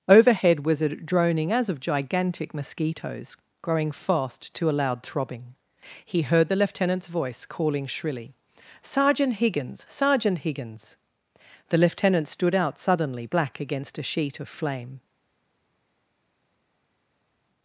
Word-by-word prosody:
Overhead 190 - +8
was 160 -1 +2
a 155 - +2
droning 165 +1 +1
as 240 -1 +1
of 165 -7 -3
gigantic 155 +5 -2
mosquitoes, 155 +2 -6 0.2
growing 160 -2 0
fast 145 -5 -3
to 165 - +1
a 145 - 0
loud 130 -3 -1
throbbing. 125 -3 -6 0.5
He 175 -4 0
heard 165 +3 +4
the 195 - +1
lieutenant's 185 -2 0
voice 160 -9 -4
calling 145 -4 -2
shrilly: 135 -4 -6 0.5
"Sergeant 280 -1 +3
Higgins, 195 - -2
Sergeant 260 - +2
Higgins!" 120 -8 -8 0.7
The 170 - +3
lieutenant 175 -1 +3
stood 180 +4 0
out 185 -2 +1
suddenly 150 -10 0
black 155 +2 -2
against 140 -1 -6
a 150 - -6
sheet 145 0 -3
of 145 - -10
flame. 135 -4 -6
160 Hz, 120 wpm, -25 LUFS, 140-180 Hz, 0.7 s, Overhead